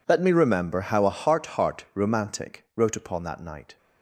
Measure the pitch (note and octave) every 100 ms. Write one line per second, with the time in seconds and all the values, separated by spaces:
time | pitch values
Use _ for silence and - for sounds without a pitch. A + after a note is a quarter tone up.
0 | - E3+ F#3 E3+ C#3+ F#2 F2 F2 G2 G#2+
1 | G2 F#2+ - D#3 - - E2+ - - G2
2 | G2+ A2+ G#2 - - - _ - A2+ -
3 | - F2 E2+ - E2 D#2 - - _ _